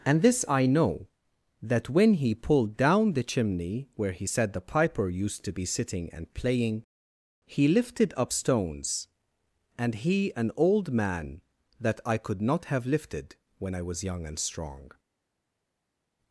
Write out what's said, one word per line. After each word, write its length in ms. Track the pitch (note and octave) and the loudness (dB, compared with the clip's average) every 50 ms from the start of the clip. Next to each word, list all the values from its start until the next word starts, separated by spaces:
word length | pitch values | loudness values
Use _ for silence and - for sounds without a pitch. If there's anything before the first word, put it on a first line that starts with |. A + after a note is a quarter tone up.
| _ | _
And 160 | C3+ D3 D#3+ | 4 4 6
this 220 | F3 B3 A#3+ - - | 6 4 4 4 -2
I 180 | - C#3+ C3+ C3 | 0 2 4 4
know, 420 | C3 C3 D#3+ D#3 G2+ D2+ - - _ _ _ _ _ _ _ _ _ _ _ | 4 4 4 4 2 0 -4 -10 _ _ _ _ _ _ _ _ _ _ _
that 280 | - A2+ A#2+ A#2 - - | -4 0 0 0 0 2
when 260 | C3 E3+ G#3+ A3+ G#3 | 4 4 6 6 6
he 180 | D#3+ C#3 A#2 A2 | 4 2 0 0
pulled 420 | - - - D3+ C#3 A#2 G#2 G#2 | -2 2 4 4 4 4 2 2
down 380 | - B2+ D3 F3+ G#3+ A3 G#3+ D#3+ | 2 4 4 6 4 4 2 2
the 100 | C3+ A#2 | 0 -2
chimney 640 | - - C3 A2+ G#2 F#2+ F2 E2+ F2 G#2 B2 C#3 _ _ | 0 0 0 2 2 0 0 -2 -4 -4 -6 -6 _ _
where 160 | - G#2 G2 | -2 -2 -2
he 140 | F2+ - G2+ | -2 -4 -6
said 280 | F#2+ - - A2+ G2+ | -4 0 0 -2 0
the 80 | G2 F#2 | -2 -8
piper 480 | - - - D3+ E3 E3 - - G2+ F#2 | -10 -2 0 0 0 2 0 -2 -2 -2
used 360 | F2+ F2+ G2+ G#2 - - - | -2 -2 -4 -4 -4 -6 -8
to 80 | G#2 | -8
be 120 | F2 G2 F2+ | -6 -6 -6
sitting 460 | - - - A#2+ - - F2+ E2+ D#2+ | -4 -4 -4 -4 -4 -6 -8 -8 -8
and 200 | - D2+ E2 _ _ | -10 -12 -14 _ _
playing, 500 | - - B2 B2+ A#2+ A#2 A2+ A2 A2 - _ _ _ _ _ _ _ _ _ _ _ _ | -4 -2 0 0 0 0 0 -2 -4 -8 _ _ _ _ _ _ _ _ _ _ _ _
he 220 | _ - - C#3+ D#3 | _ 0 2 4 6
lifted 440 | F3 A#3+ A#3+ - - - A3+ D#3+ - | 6 4 2 0 0 0 0 0 2
up 180 | - A#2+ - | -4 -2 -2
stones, 760 | - - - - C3+ A2+ F#2+ D#2+ D2+ C#2 C#2+ - - - - _ _ _ _ _ _ _ _ _ _ _ _ _ _ | -2 -4 0 2 2 2 0 -2 -6 -8 -8 -6 -6 -8 -8 _ _ _ _ _ _ _ _ _ _ _ _ _ _
and 160 | - A#2+ A#2+ A2 | -4 -2 -2 -2
he 400 | G#2 A2+ E3+ F#3+ G3 G3 G3 - | -2 -2 0 0 0 0 -2 -2
an 160 | A#2+ A2+ A2 - | -2 -4 -4 0
old 360 | - D#3 F3+ G#3 G#3+ F#3+ D3+ | 2 2 4 4 2 0 0
man, 500 | B2 A2+ G#2 G2 F2+ E2+ D#2 C#2 C#2 F2 _ _ _ _ _ _ _ _ | 0 0 0 0 -2 -4 -6 -10 -12 -16 _ _ _ _ _ _ _ _
that 200 | A2+ A2+ G#2+ - - | -2 -2 -2 -2 -2
I 120 | A#2 A2+ | -2 -2
could 240 | G#2+ - - G#2+ F#2 | -2 -2 -6 -4 -2
not 240 | G#2+ A#2 D3+ F#3 - | 0 0 0 -2 -2
have 200 | - C#3+ C3 A#2+ | -4 -4 -4 -2
lifted 500 | B2+ C#3+ D3 - - - D#2 C#2+ - - _ _ _ _ _ | -2 -2 -2 -4 -6 -10 -10 -10 -12 -20 _ _ _ _ _
when 160 | F#2+ F#2+ F#2 | -8 -6 -6
I 60 | F2+ | -6
was 220 | F2 F2 F2 E2+ - | -6 -6 -6 -6 -6
young 220 | F#2 F#2 F2 E2 | -6 -6 -6 -8
and 140 | D#2 D#2 - | -8 -8 -6
strong.' 540 | - - - - E2 D2 C#2 C#2 C#2 - - _ _ _ _ _ _ _ _ _ _ _ _ _ _ _ _ _ _ _ _ _ _ _ _ _ _ _ | -8 -6 -6 -8 -10 -10 -10 -14 -18 -20 -20 _ _ _ _ _ _ _ _ _ _ _ _ _ _ _ _ _ _ _ _ _ _ _ _ _ _ _